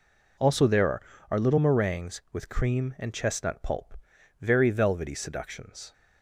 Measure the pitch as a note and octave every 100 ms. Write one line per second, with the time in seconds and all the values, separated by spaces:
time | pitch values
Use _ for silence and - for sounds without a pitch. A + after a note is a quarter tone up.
0 | _ _ _ _ C3+ - B2+ G#2 F2+ B1
1 | - - - G#2+ A#2+ D3+ D3 B2+ G2+ F2
2 | F2 - _ F2 - - B2 B2 C3 C3
3 | A#2 - A2 - F#2+ - - D2+ - -
4 | _ _ _ _ G#2+ B2 B2+ G#2+ G#2+ F2
5 | D2+ C#2+ - D2+ - - - - - _
6 | _ _